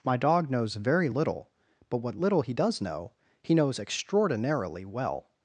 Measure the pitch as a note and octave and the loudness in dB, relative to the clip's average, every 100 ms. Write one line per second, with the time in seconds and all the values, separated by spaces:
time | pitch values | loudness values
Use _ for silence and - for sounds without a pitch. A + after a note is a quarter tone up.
0 | C3 B2 C#3 F3 D3+ B2 A2 G#2 G#2+ E3+ | 0 2 4 4 2 0 0 -2 2 2
1 | D#3 A#2+ D#3 E2 - _ _ _ _ B2 | 2 0 -2 -2 -10 _ _ _ _ -4
2 | A#2+ C3+ F#3+ F#3+ B2+ B2 G3+ - F#2 D2+ | -4 -2 2 2 0 0 0 0 -4 -6
3 | F#2 _ _ _ - E3 C#3+ A#2+ G2+ - | -10 _ _ _ 2 4 4 0 -6 -8
4 | - G3+ G#3 A2+ B2 D3 F2+ F2 F#2+ A2 | -2 0 2 0 0 0 -2 -6 -8 -4
5 | B2 C2+ _ _ | -4 -4 _ _